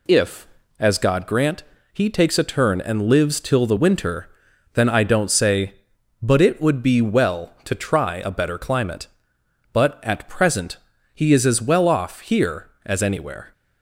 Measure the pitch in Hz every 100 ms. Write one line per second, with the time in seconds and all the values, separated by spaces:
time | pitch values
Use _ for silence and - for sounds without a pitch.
0 | - 160 87 - - _ _ _ 107 98
1 | 101 92 90 110 143 - - _ _ -
2 | 208 - 160 - 160 - 120 92 - 107
3 | 104 143 151 147 - 131 120 104 175 196
4 | - 82 - _ _ _ _ - 120 113
5 | 104 110 101 - 107 98 98 _ _ _
6 | _ _ 117 139 190 - 156 139 127 120
7 | 113 117 113 87 85 _ - - - 156
8 | 107 87 98 92 87 87 - 131 98 -
9 | - _ _ _ _ _ _ 113 143 -
10 | 113 104 - - 180 120 85 - _ _
11 | _ - 151 139 127 117 113 170 170 110
12 | 87 - - 226 101 76 - _ - 98
13 | 101 92 71 - - _ _ _